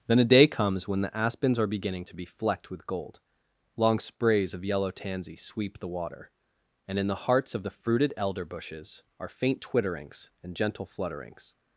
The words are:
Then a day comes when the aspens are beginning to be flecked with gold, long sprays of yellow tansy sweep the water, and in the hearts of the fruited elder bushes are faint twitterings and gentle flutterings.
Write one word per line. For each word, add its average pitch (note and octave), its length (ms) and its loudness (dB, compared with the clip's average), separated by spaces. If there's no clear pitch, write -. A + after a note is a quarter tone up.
Then A#2 120 6
a B2 60 6
day B2+ 220 10
comes G2 400 0
when G2 140 0
the - 140 -4
aspens A#2 440 0
are A2 80 2
beginning F#2+ 380 -4
to - 100 -18
be F2 100 -8
flecked - 440 -4
with F2+ 180 -10
gold, F2 320 -8
long A2 240 4
sprays G#2 540 2
of F2+ 100 -10
yellow G2 260 0
tansy F#2 460 -8
sweep - 440 -6
the F#2 80 -8
water, F2 420 -8
and G2 100 -2
in G2 100 0
the G2 180 -4
hearts B2+ 280 2
of G2+ 120 -6
the G2 60 -4
fruited B2 460 0
elder G2 300 -4
bushes D#2 560 -12
are F#2 80 -8
faint - 320 0
twitterings F2+ 680 -4
and F2 120 -10
gentle G#2 300 -2
flutterings. D2+ 680 -8